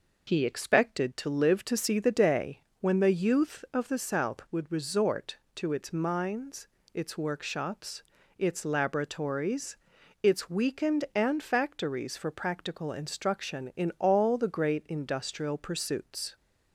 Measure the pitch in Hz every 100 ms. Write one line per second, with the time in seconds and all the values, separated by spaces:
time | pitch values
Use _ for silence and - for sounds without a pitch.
0 | _ _ - 170 120 - - - 240 -
1 | 127 - 151 143 147 196 - 233 - 214
2 | 247 226 180 131 71 - _ _ 185 190
3 | 190 180 196 262 302 - - 254 240 262
4 | - 185 123 - - 165 151 160 143 202
5 | 214 117 - - _ - 170 147 - 165
6 | 165 175 185 214 269 - - _ _ -
7 | 160 - 151 147 - 151 147 208 - -
8 | _ _ _ - 180 175 151 147 139 147
9 | 147 - 147 139 165 269 - - _ _
10 | - _ 208 185 - 175 254 - 302 302
11 | - 208 233 302 - 247 285 - 156 131
12 | 120 - 160 151 180 180 - 160 156 120
13 | 151 - 196 196 - 139 131 - 175 -
14 | 190 202 214 240 220 165 151 151 - 156
15 | 135 135 - - 151 147 - 170 - 135
16 | - - - - _ _ _